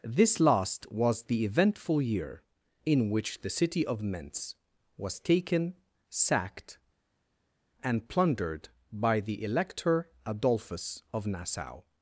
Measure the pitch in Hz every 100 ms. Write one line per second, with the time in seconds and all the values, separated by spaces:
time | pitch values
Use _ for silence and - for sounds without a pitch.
0 | 113 131 220 - 160 110 95 - - 110
1 | 117 113 - 117 107 113 202 202 - 151
2 | 123 101 73 - _ _ _ _ - 143
3 | 107 107 107 - 98 - 170 170 - 113
4 | 104 90 71 - - - _ _ _ -
5 | 92 - - 175 180 170 170 180 _ _
6 | _ - - 127 92 - - - _ _
7 | _ _ _ _ _ _ _ _ 127 117
8 | 110 180 180 110 85 78 - _ _ 104
9 | 113 110 104 107 104 127 185 - 170 165
10 | 170 _ - 107 131 113 - 85 - -
11 | _ 110 101 90 90 - 67 62 _ _